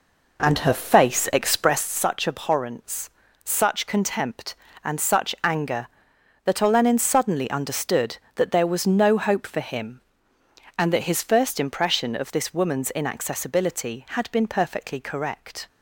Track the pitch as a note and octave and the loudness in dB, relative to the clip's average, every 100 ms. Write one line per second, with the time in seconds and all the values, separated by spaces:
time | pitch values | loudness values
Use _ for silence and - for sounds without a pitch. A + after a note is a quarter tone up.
0 | _ _ _ _ D3 D3 D#3 B2 - G#3+ | _ _ _ _ 2 4 2 0 6 6
1 | B2+ - - C3+ - - D#3 D3 - - | 6 2 0 0 0 2 2 0 -2 -2
2 | - - - C#3+ - D3+ A#2+ A#2+ - - | -2 0 -4 -4 0 0 0 -10 -10 -10
3 | - _ _ _ - - G#3+ - - G3+ | -10 _ _ _ -6 0 0 0 -2 0
4 | G3 - B2+ - - - - - - D#3 | 0 -2 -4 -6 -14 -16 -20 -10 -6 -4
5 | - G3 - - F3 D#3+ C#3+ A#2+ B2 _ | 2 2 0 -4 -2 -2 -2 -4 -6 _
6 | _ _ _ _ - F#3 G#3 A3+ A#3+ A#3+ | _ _ _ _ -2 2 4 6 4 4
7 | - C4 B3+ D3+ B2+ C#3+ C#3+ - - E3+ | 4 2 2 -2 -2 -4 -4 -6 0 0
8 | A#2 - _ - E3+ F3 E3+ F3 G3 F#3+ | 0 -6 _ -4 0 2 2 0 2 4
9 | G#3 G#3+ - G3+ - D#3+ - B2 A2 B2+ | 4 4 2 0 -2 -8 -6 -8 -8 -14
10 | _ _ _ _ _ _ - - E3+ E3 | _ _ _ _ _ _ -12 -2 0 0
11 | - E3+ - A3 C4 - C#3 - E3+ - | 0 -4 2 2 2 -2 -4 -2 0 0
12 | A#2+ A#2 C3+ D#3+ - D#3+ F3+ C3+ C3 - | -2 -6 -4 -4 -4 -2 0 0 -2 -4
13 | C#3+ - - C#3 D3 F3 F#3 - A#2+ A#2 | -4 -6 -8 -6 -2 0 0 -4 -8 -10
14 | - - A#3 A3+ A3 - E3+ - - C3+ | -8 -6 -2 -2 0 0 -2 -4 -8 -10
15 | - C#3+ D3 - - - - _ | -8 -6 -6 -8 -14 -14 -14 _